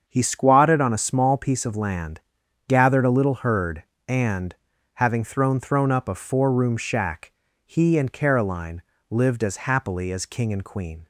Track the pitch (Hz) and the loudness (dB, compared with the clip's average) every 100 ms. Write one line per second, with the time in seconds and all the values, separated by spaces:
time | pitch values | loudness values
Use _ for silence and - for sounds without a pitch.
0 | _ 127 120 - 131 135 151 160 131 110 | _ -4 -2 0 6 6 6 4 2 -2
1 | - 131 131 139 - 131 123 104 104 90 | -2 0 2 0 -2 -4 -4 -4 -4 -4
2 | 80 78 _ _ _ _ - 127 131 135 | -6 -12 _ _ _ _ 0 4 4 4
3 | 127 127 139 131 127 107 87 82 _ _ | 2 2 0 -2 -2 0 -2 -6 _ _
4 | - 127 120 95 90 - _ _ _ - | -6 -2 -2 -2 -6 -12 _ _ _ -2
5 | 123 117 107 - 135 135 - 143 139 131 | 0 0 -4 0 0 0 -2 0 2 0
6 | - 92 - 131 135 123 123 113 - 120 | -2 -8 -4 0 2 2 0 -2 -4 -4
7 | 92 80 - _ _ _ _ - 170 160 | -4 -6 -16 _ _ _ _ 0 2 2
8 | 131 - 147 131 101 87 82 85 _ _ | 0 -2 0 2 0 -4 -8 -12 _ _
9 | _ 110 131 117 107 - - 131 - 92 | _ 0 0 0 -4 -4 -2 -2 -2 -6
10 | 92 92 - - 117 98 - 104 85 80 | -4 -6 -8 -4 -4 -4 -6 -8 -10 -10